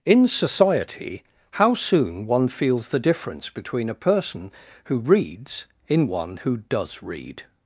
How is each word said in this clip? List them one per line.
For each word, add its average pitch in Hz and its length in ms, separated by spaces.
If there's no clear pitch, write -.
In 247 220
society, - 960
how 233 240
soon 107 500
one 123 220
feels 127 420
the 139 100
difference 117 500
between 113 380
a 110 60
person 175 580
who 135 120
reads, 117 720
in 156 200
one 90 300
who 123 200
does - 460
read. 71 400